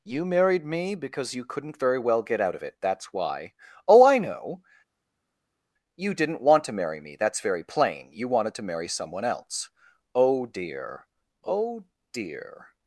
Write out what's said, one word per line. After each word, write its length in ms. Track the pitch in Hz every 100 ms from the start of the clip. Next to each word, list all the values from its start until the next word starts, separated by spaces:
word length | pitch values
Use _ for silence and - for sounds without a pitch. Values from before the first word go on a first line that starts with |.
"You 220 | - 135
married 400 | 180 180 185 185
me 300 | 151 165 185
because 400 | 202 139 - 123
you 100 | 123
couldn't 340 | 120 - 139 -
very 200 | 127 131
well 240 | 120 113
get 180 | 104 110
out 140 | 92
of 80 | 78
it, 140 | 73 _
that's 320 | 95 95 -
why. 400 | 98 80 69 85 _ - - -
Oh, 160 | 220
I 140 | 262 262
know. 460 | 143 85 104 180 _ _ _ _ _ _ _ _ _ _ _ _ _ -
You 160 | 202
didn't 300 | 165 156 160
want 220 | 131 151
to 80 | 151
marry 280 | 104 82 78
me. 160 | 73 73
That's 240 | 107 -
very 240 | 107 90
plain. 460 | - 156 123 73 65
You 160 | 80 123
wanted 240 | 123 107
to 80 | -
marry 260 | 101 82 82
someone 360 | - 80 90
else. 460 | 117 80 - - - _ _ _ _
Oh, 300 | 123 131 135
dear! 640 | 123 101 87 67 64 67 _ _ _ _
oh, 420 | - 196 233 233 185 _ _
dear!" 640 | 120 90 67 - - - _